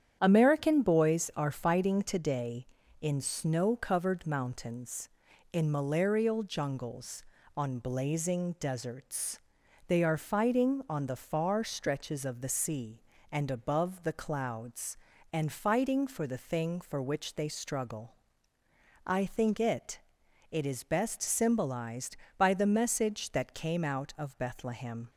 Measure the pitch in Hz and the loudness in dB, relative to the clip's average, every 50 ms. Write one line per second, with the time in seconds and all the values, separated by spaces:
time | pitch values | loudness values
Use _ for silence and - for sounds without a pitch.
0 | _ _ _ _ 185 190 196 220 240 269 311 302 - 320 311 294 226 185 165 160 | _ _ _ _ 6 8 10 10 10 8 6 6 4 4 4 6 6 6 6 6
1 | 156 156 160 165 - - - - 151 147 - - - 170 170 185 185 196 196 202 | 6 6 4 2 0 -4 -2 -2 -2 -2 -2 0 0 2 2 4 4 4 2 2
2 | 196 - - 185 151 156 135 123 120 120 117 123 127 - - _ _ _ - - | 0 0 -4 -2 0 0 -2 0 -2 -4 -6 -8 -12 -14 -20 _ _ _ -16 -6
3 | 156 151 143 139 131 - - - - 160 160 165 180 214 240 233 - - 196 180 | -2 0 0 0 -2 -4 -8 -2 0 0 2 4 2 2 0 0 0 0 0 2
4 | 170 185 190 175 - 160 147 139 127 123 123 - - 117 117 123 123 - - - | 2 0 -2 -2 -2 -4 -2 -2 -2 -4 -6 -8 -10 -10 -10 -10 -10 -10 -10 -12
5 | - - _ _ _ _ - _ _ - - 170 160 151 147 143 139 143 151 165 | -12 -14 _ _ _ _ -20 _ _ -6 -2 0 0 2 0 0 0 0 2 2
6 | 185 202 214 220 220 226 220 220 214 185 - 170 147 139 135 127 123 117 120 - | 2 2 2 2 2 2 0 -2 -4 -4 -4 -4 -2 -2 -4 -4 -6 -8 -10 -12
7 | 120 - - - - - _ - - - _ 151 143 135 127 120 - 127 123 131 | -12 -14 -14 -14 -16 -20 _ -20 -20 -10 _ -4 -4 -2 -4 -4 -4 -4 -2 -2
8 | 131 143 156 165 160 180 180 175 180 175 170 _ - 143 131 117 - 123 117 131 | 0 0 0 0 0 0 0 0 -2 -4 -4 _ -4 -4 -4 -4 -6 -8 -10 -10
9 | - _ - - - - - - _ _ _ _ _ _ _ - - - 180 175 | -14 _ -8 -6 -6 -6 -8 -10 _ _ _ _ _ _ _ -20 -2 2 2 4
10 | 170 160 160 - - - 220 208 220 247 240 247 247 262 277 277 262 - 156 147 | 4 4 2 0 -2 -2 0 2 2 4 4 4 4 4 2 0 -4 -4 -4 -2
11 | 139 127 127 - - - - 156 165 180 202 220 226 - - - - 156 139 139 | -2 -2 -4 -6 -6 -4 -2 0 2 2 2 0 0 -2 -6 -4 -2 -2 -2 -2
12 | - - 156 139 135 135 123 120 131 127 - - - - 156 135 120 107 113 117 | -4 -6 -6 -4 -4 -6 -6 -6 -6 -4 -2 -2 -2 -2 -2 -4 -6 -10 -14 -18
13 | _ _ _ - - - - 147 147 135 135 117 - - 143 156 175 185 185 185 | _ _ _ -20 -16 -6 -4 -2 -2 -2 -4 -4 -2 0 2 2 0 0 -4 -4
14 | 170 160 151 - - - 151 139 131 123 117 113 117 120 - - - - - - | -4 -4 -4 -4 -6 -6 -4 -2 -2 -4 -4 -6 -10 -12 -12 -10 -10 -10 -10 -12
15 | - _ _ - - - - 160 156 147 - - - 208 214 247 269 262 269 269 | -20 _ _ -20 -16 -6 -2 -2 -2 -2 -4 -2 0 2 4 4 2 2 2 0
16 | 277 262 - - 156 139 170 - - - - 165 165 165 175 180 - - - 139 | 0 -2 -4 -6 -6 -6 -6 -10 -6 -4 -2 -2 0 -2 -4 -6 -8 -6 -6 -4
17 | 131 131 147 151 - - - - 151 151 - - - - 151 135 127 110 113 107 | -2 -2 -4 -4 -4 -8 -6 -4 -6 -4 -6 -8 -8 -6 -4 -4 -4 -6 -8 -12
18 | 110 - _ _ _ _ _ _ _ _ _ _ _ _ _ _ _ - _ - | -12 -16 _ _ _ _ _ _ _ _ _ _ _ _ _ _ _ -20 _ -12
19 | - - 185 190 196 185 - - 220 220 202 - 226 226 156 120 _ - - - | -4 -2 0 0 0 -2 0 2 2 2 4 2 2 2 2 0 _ -12 -16 -16
20 | _ _ _ _ _ _ _ _ _ _ - 160 143 139 135 117 - _ 160 160 | _ _ _ _ _ _ _ _ _ _ -4 -2 -2 -2 -4 -4 -4 _ 0 0
21 | 220 - - - - - - - 226 233 233 220 180 135 127 123 117 113 117 123 | 0 -2 -4 -6 -4 -2 0 2 4 4 4 2 0 -2 -2 -4 -6 -6 -6 -8
22 | - - - - - - _ - 190 190 196 180 208 202 208 220 240 233 - - | -8 -10 -12 -16 -20 -20 _ 2 4 4 4 4 4 4 4 4 2 0 0 0
23 | 226 214 208 - - - - 139 131 - _ - - 160 165 175 165 147 139 135 | 0 0 0 -4 -10 -4 -2 -4 -4 -4 _ -6 -4 -2 -2 0 -2 -2 -2 -4
24 | 143 - - - 151 135 - _ 127 123 - - - 127 120 - 135 120 117 117 | -6 -8 -8 -10 -10 -10 -6 _ -6 -6 -6 -8 -8 -8 -8 -6 -8 -8 -8 -8
25 | 117 117 _ | -10 -10 _